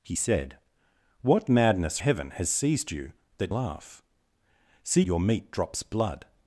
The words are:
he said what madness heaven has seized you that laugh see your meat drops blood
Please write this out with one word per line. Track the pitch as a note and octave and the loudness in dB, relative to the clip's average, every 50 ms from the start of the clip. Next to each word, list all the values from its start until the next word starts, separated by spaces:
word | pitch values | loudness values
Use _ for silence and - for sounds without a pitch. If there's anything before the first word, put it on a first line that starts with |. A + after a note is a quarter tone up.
he | _ - F2 | _ -6 -6
said | - - B2 A2 E2 C2+ C2+ - _ _ _ _ _ _ _ _ _ _ _ _ _ | -4 0 0 0 0 0 -4 -12 _ _ _ _ _ _ _ _ _ _ _ _ _
what | - B2+ D#3+ A3 - - | 2 4 4 4 4 4
madness | B2 A#2+ A#2 A2+ G#2+ F#2 E2+ D#2 - | 4 6 6 6 4 4 0 -2 -4
heaven | - - C#3 C3 E2 C#2+ C2 | -2 0 0 0 0 -2 -10
has | - - F#2 - | -6 -6 -4 -4
seized | - - C#3+ D3 D#3 C3+ - - | -2 -2 0 0 0 -2 -4 -6
you | E2+ D2 C2+ C#2 - _ _ _ _ - | -8 -10 -10 -12 -16 _ _ _ _ -8
that | G#2 - | -6 -4
laugh | G2 A#2+ C3 F2+ D2 D2 - - - - _ _ _ _ _ _ _ _ _ _ _ _ _ _ _ _ _ | -4 -4 -4 -4 -6 -10 -14 -20 -20 -20 _ _ _ _ _ _ _ _ _ _ _ _ _ _ _ _ _
see | - - F3 F#3 | 0 2 2 2
your | F#2 F2 E2+ | 4 2 2
meat | F2 G#2 A2+ G#2 - _ | 2 2 0 0 -4 _
drops | - - E2+ - - - | -4 -4 -4 -4 -4 -12
blood | - _ - A2 A2 G2 D2 C2+ - _ _ _ _ | -10 _ -4 -2 -2 -2 -4 -10 -16 _ _ _ _